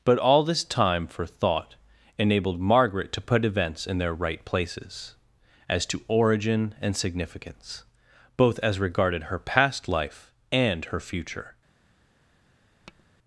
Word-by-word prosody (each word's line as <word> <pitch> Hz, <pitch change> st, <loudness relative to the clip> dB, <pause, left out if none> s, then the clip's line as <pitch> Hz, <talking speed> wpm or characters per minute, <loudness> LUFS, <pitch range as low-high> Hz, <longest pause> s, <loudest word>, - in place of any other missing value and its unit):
But 125 Hz, 0 st, +5 dB
all 140 Hz, +5 st, +6 dB
this 165 Hz, +1 st, 0 dB
time 90 Hz, -, +1 dB
for -, -, -7 dB
thought -, -, -2 dB, 0.4 s
enabled 100 Hz, -4 st, +1 dB
Margaret 100 Hz, 0 st, +3 dB
to 110 Hz, -, -4 dB
put 115 Hz, +2 st, +2 dB
events 85 Hz, -8 st, -2 dB
in 95 Hz, 0 st, -4 dB
their 85 Hz, -2 st, -1 dB
right 80 Hz, -1 st, -5 dB
places, 90 Hz, -3 st, -6 dB, 0.5 s
as -, -, +1 dB
to -, -, -4 dB
origin 110 Hz, -1 st, +2 dB
and 100 Hz, -1 st, -2 dB
significance, 90 Hz, -4 st, -7 dB, 0.5 s
both 125 Hz, -3 st, +4 dB
as 110 Hz, -3 st, 0 dB
regarded 90 Hz, -3 st, 0 dB
her 90 Hz, +3 st, -6 dB
past 135 Hz, +6 st, +2 dB
life 80 Hz, -3 st, -4 dB, 0.2 s
and 115 Hz, -11 st, +2 dB
her -, -, -5 dB
future. -, -, -9 dB
100 Hz, 130 wpm, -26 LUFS, 90-115 Hz, 0.5 s, all